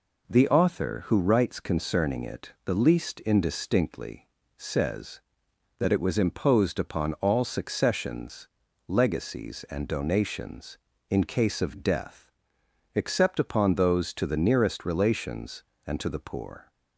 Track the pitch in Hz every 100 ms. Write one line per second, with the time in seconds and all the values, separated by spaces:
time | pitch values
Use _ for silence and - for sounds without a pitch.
0 | _ _ _ 107 135 151 180 - 65 55
1 | - 110 90 113 123 - - 85 - 92
2 | 76 64 58 55 - _ - 92 127 170
3 | - - - 104 85 - - 101 78 -
4 | 55 55 _ _ _ _ - 135 73 53
5 | 60 - _ _ _ _ _ _ 92 101
6 | 92 87 90 - 143 120 92 - 87 82
7 | 76 78 98 117 123 - - - 127 -
8 | - 60 60 - - _ _ _ - 98
9 | 127 82 - - 55 58 - 71 71 73
10 | 73 98 101 - 55 55 - - _ _
11 | _ 98 87 - 110 - 85 95 98 82
12 | - - _ _ _ _ _ _ _ 104
13 | - - 185 - 139 110 101 90 90 90
14 | 87 - 76 76 90 127 104 - 90 82
15 | 107 107 - 57 58 - _ _ - 76
16 | 87 73 - 67 50 - - _ _